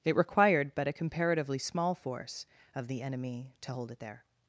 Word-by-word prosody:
It 160 -2 +3
required 175 -4 +6
but 145 0 -1
a 140 - 0
comparatively 155 -2 0
small 175 +6 -1
force 130 -6 -8 0.3
of 135 -3 -6
the 130 -2 -5
enemy 130 -1 -7
to 130 - -8
hold 125 -2 -7
it 120 - -15
there. 105 -2 -13
140 Hz, 185 wpm, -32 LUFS, 125-165 Hz, 0.3 s, required